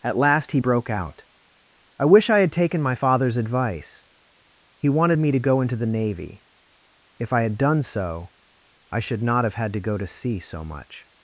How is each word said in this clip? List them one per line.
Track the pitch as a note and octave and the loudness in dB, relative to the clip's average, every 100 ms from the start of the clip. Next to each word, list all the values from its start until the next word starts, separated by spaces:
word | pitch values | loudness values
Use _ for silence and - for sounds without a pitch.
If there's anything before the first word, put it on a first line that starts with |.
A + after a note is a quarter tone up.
At | B2 G#2+ | -2 0
last | C#3+ D3+ - | 2 2 0
he | C#3 | -2
broke | B2+ A#2+ A#2 | 0 0 -2
out, | G#2 E2 - _ _ _ _ _ _ _ - | -6 -6 -12 _ _ _ _ _ _ _ -2
"I | |
wish | C#3+ G3+ G#3+ | 6 6 6
I | G#3 | 4
had | F#3 | 4
taken | E3+ E3+ E3 | 2 0 0
my | C3+ | -2
father's | B2 C3 B2+ B2+ A#2 | 0 2 4 2 0
advice; | A2 B2+ B2 D#2+ - - _ _ _ _ _ _ _ _ | -2 -2 -2 -4 -12 -18 _ _ _ _ _ _ _ _
he | C#3+ | 0
wanted | C#3+ E3+ D#3+ | 2 2 4
me | D3+ | 2
to | C3+ | 2
go | C3+ C3 | 2 2
into | B2 A#2 | 0 -2
the | A#2 | -2
navy; | A2 A2 F2 D#2+ - _ _ _ _ _ _ _ _ | 0 -2 -4 -10 -14 _ _ _ _ _ _ _ _
if | A#2 | -2
I | B2 | 0
had | A2+ G#2+ | 0 0
done | C#3 D#3 | 0 0
so, | C3+ G#2+ F2+ E2 F2 _ _ _ _ _ _ | -2 -4 -6 -6 -12 _ _ _ _ _ _
I | A2 | -6
should | - A2 | -4 -4
not | A#2+ A#2+ | 0 0
have | A#2 | 0
had | - A2 | -2 -4
to | G#2 | -4
go | G#2 G#2 | -4 -4
to | G2 | -6
sea | - B2 G2+ | -6 -6 -6
so | - E2 | -8 -10
much." | D#2 D2+ - - - _ | -10 -12 -14 -20 -20 _